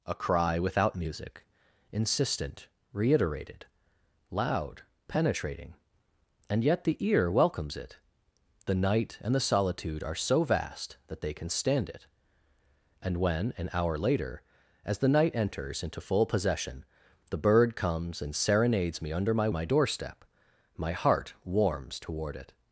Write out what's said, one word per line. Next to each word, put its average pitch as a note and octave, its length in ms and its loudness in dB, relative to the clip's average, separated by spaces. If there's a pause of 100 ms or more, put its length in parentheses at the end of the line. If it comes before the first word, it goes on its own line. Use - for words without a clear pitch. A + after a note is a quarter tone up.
A F2 80 -4
cry E2+ 420 2
without F#2 380 2
music, - 500 -8 (460)
insistent, - 760 -2 (220)
reiterated, G#2 760 0 (640)
loud, G2+ 500 -2 (260)
penetrating, E2 680 -2 (760)
and A2 140 2
yet D#3+ 220 2
the D#3+ 140 0
ear F3 300 2
welcomes G2 480 0
it; - 200 -12 (680)
the G2 80 0
night F#2+ 480 0
and B2 140 0
the C3+ 120 0
solitude F2+ 560 0
are D#2+ 120 -4
so D3+ 280 0
vast G2 540 -4 (100)
that - 140 -10
they D#2 140 -4
can E2+ 140 -8
stand B2+ 380 0
it; - 200 -14 (920)
and F2+ 180 -2
when, F2 420 0
an F2 140 -4
hour F2 220 0
later, D#2+ 460 -2 (420)
as - 140 -2
the C3+ 160 4
night D#3 220 4
enters G2 480 -4
into - 180 -6
full G#2 240 2
possession, F2 580 -2 (460)
the F2 80 -4
bird A2+ 380 6
comes E2+ 480 -2
and D2 120 -6
serenades G#2 680 2
me D#2 100 -4
under G2+ 220 2
my A2 160 2
my E2 140 -2
doorstep, - 600 -2 (520)
my E2 160 -2
heart F2 420 0 (100)
warms F2 540 0
toward D#2 380 -6
it. - 180 -14 (180)